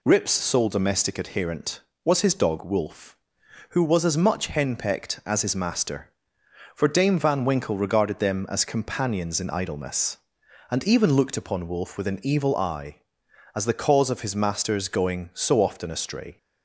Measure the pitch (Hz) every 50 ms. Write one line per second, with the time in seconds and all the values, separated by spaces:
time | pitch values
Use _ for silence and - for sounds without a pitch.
0 | _ 127 185 202 - - - - - - - 127 117 107 - 101 95 98 98 -
1 | - - - - 87 - - 101 92 85 82 76 - - - - _ _ _ _
2 | _ 165 180 175 - 196 - - 101 82 80 80 - 85 98 92 78 76 - -
3 | - - _ _ _ _ _ _ _ _ - - - _ - 180 170 147 160 170
4 | 160 175 143 156 180 220 - - - - - 156 143 131 120 - - 104 98 -
5 | - - - - _ - 107 104 - 101 - 95 90 87 85 - - - 76 69
6 | - _ _ _ _ _ _ _ _ _ _ - - - _ - 151 147 147 180
7 | 185 196 190 165 - 156 143 139 123 131 135 127 117 - 107 95 101 92 113 107
8 | 104 101 101 - 107 98 95 95 95 - 87 92 - - - 113 107 - - -
9 | 135 127 110 95 85 85 82 - 92 - 71 87 92 82 76 73 67 65 - -
10 | - - - _ _ _ _ _ _ _ - - - _ 131 135 - 190 226 247
11 | 220 170 139 135 135 - - - - - 101 90 87 85 87 87 92 - - -
12 | 95 98 95 92 - 135 147 147 139 139 131 - 95 90 80 76 71 73 - _
13 | _ _ _ _ _ _ _ - - - _ 107 104 117 110 - - - 147 139
14 | 135 127 123 - - 104 95 104 104 104 101 - - - 107 101 95 - - 104
15 | 92 92 90 90 90 87 _ - - - 143 113 98 90 - - - 82 80 -
16 | - - - 67 - - - _ _ _ _ _